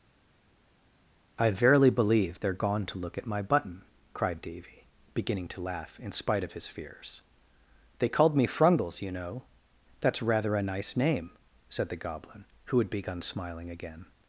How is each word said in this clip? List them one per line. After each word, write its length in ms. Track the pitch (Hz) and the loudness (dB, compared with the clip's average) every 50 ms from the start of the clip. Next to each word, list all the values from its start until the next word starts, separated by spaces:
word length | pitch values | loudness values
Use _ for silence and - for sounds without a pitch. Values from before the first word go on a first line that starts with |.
| _ _ _ _ _ _ _ _ _ _ _ _ _ _ _ _ _ _ _ _ _ _ _ _ _ _ _ | _ _ _ _ _ _ _ _ _ _ _ _ _ _ _ _ _ _ _ _ _ _ _ _ _ _ _
"I 140 | - 117 113 | 2 2 2
verily 400 | 98 92 120 123 143 139 135 131 | 4 4 6 6 8 8 8 6
believe 480 | 110 - 110 104 113 110 95 85 87 - | 6 6 4 4 4 4 2 0 -4 -4
they're 140 | - 98 | -4 -4
gone 340 | 92 95 - 101 104 107 98 | -2 0 -2 0 0 -2 -4
to 120 | 90 - 95 | -6 -6 -8
look 200 | 87 85 - - | -8 -6 -8 -8
at 80 | - | -6
my 160 | 110 104 104 | -4 -6 -6
button," 400 | 101 101 143 143 - 95 85 92 - _ _ _ _ _ | 0 2 2 2 2 -2 -14 -14 -18 _ _ _ _ _
cried 280 | _ - 110 92 85 80 | _ -4 -2 -2 -2 -6
Davy, 440 | - 85 82 87 - - - - - _ _ _ _ _ _ | -10 -12 -12 -12 -14 -16 -20 -20 -20 _ _ _ _ _ _
beginning 340 | 117 98 - 107 92 90 85 | -4 -2 -2 -2 -4 -4 -8
to 120 | - - | -8 -6
laugh, 380 | 87 90 90 82 78 - - - | -6 -6 -6 -6 -8 -12 -14 -12
in 140 | 131 107 | -10 -6
spite 320 | - - - - 107 101 92 | -6 -4 0 0 0 0 0
of 80 | 85 | -2
his 160 | - 104 - - | -2 -2 -2 -2
fears. 540 | - - 76 65 - - - - - - _ _ _ _ _ _ _ _ _ _ _ _ _ _ _ _ | -4 -10 -12 -12 -14 -16 -16 -16 -16 -16 _ _ _ _ _ _ _ _ _ _ _ _ _ _ _ _
"They 100 | 123 117 | -4 0
called 280 | - - 151 160 151 | 4 4 4 6 6
me 100 | 143 123 | 4 2
Frungles, 560 | 104 - - 156 175 180 135 98 87 - - | 2 4 4 6 6 6 4 2 -4 -6 -8
you 80 | 98 95 | -8 -6
know." 320 | 90 90 90 87 101 127 - _ _ _ _ _ _ _ _ _ - _ | -6 -6 -6 -8 -8 -10 -12 _ _ _ _ _ _ _ _ _ -10 _
"That's 220 | - 139 - - | 0 0 0 2
rather 320 | 117 113 113 110 104 107 104 | 0 2 2 2 2 2 0
a 80 | 104 | 0
nice 320 | 98 98 95 98 98 - - | 0 -2 -4 -4 -4 -2 0
name," 420 | 123 127 160 151 92 82 85 - _ _ _ _ _ _ _ | 2 2 2 2 0 -4 -8 -16 _ _ _ _ _ _ _
said 200 | - - 107 85 | -4 -4 -2 -4
the 80 | - | -4
Goblin, 480 | 82 - 85 80 78 - - - 101 101 _ _ _ _ | -8 -6 -8 -8 -8 -12 -14 -18 -18 -20 _ _ _ _
who 120 | - 131 123 | 0 2 2
had 100 | 110 95 | 2 2
begun 320 | - 101 95 101 90 87 | -2 -4 -4 -4 -6 -4
smiling 480 | 85 - - 101 87 87 85 82 85 87 | -4 -4 -4 -4 -6 -6 -8 -8 -10 -10
again. 380 | 87 85 - 82 80 80 92 - _ _ _ | -10 -10 -10 -12 -12 -14 -18 -20 _ _ _